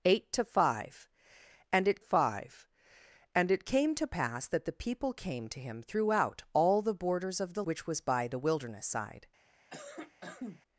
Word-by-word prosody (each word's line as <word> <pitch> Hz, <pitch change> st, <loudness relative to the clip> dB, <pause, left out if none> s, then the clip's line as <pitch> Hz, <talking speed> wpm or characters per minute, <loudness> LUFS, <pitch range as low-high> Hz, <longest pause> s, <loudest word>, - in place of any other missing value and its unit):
Eight 190 Hz, +4 st, +4 dB
to 245 Hz, -, +1 dB
five -, -, +1 dB, 0.6 s
And 190 Hz, +1 st, +4 dB
it 200 Hz, -, +3 dB
five -, -, 0 dB, 0.7 s
And 180 Hz, +1 st, +4 dB
it 190 Hz, 0 st, +2 dB
came 290 Hz, +4 st, +2 dB
to 310 Hz, 0 st, -1 dB
pass 120 Hz, -, -3 dB
that 170 Hz, -1 st, -2 dB
the 165 Hz, 0 st, -6 dB
people 250 Hz, +2 st, -3 dB
came 120 Hz, -11 st, -7 dB
to 125 Hz, +3 st, -9 dB
him 115 Hz, -3 st, -10 dB
throughout 215 Hz, -, +1 dB
all 185 Hz, +7 st, +5 dB
the 220 Hz, -1 st, 0 dB
borders 180 Hz, +1 st, -2 dB
of 180 Hz, -3 st, -4 dB
the 210 Hz, -1 st, -3 dB
which 165 Hz, -6 st, -4 dB
was 160 Hz, -2 st, -2 dB
by 125 Hz, -3 st, 0 dB
the 130 Hz, +1 st, -6 dB
wilderness 125 Hz, -8 st, -2 dB
side. -, -, -3 dB
180 Hz, 160 wpm, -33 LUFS, 135-210 Hz, 0.7 s, all